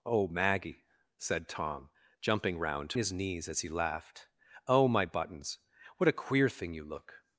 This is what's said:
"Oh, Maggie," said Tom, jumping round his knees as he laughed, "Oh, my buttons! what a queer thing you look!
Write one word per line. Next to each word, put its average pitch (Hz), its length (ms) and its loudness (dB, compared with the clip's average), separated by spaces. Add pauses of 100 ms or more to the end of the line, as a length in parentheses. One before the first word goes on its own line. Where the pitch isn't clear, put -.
"Oh, 107 220 4
Maggie," 87 560 0 (340)
said 82 300 -4
Tom, 73 420 -6 (320)
jumping 101 360 0
round 76 400 -2
his 98 160 -2
knees 92 360 -4
as 80 120 -4
he 85 80 -8
laughed, 80 580 -4 (400)
"Oh, 131 200 8
my 110 180 4
buttons! - 560 -6 (380)
what - 100 2
a 156 60 4
queer 135 360 2
thing 87 240 -6
you 78 100 -8
look! 76 400 -14 (160)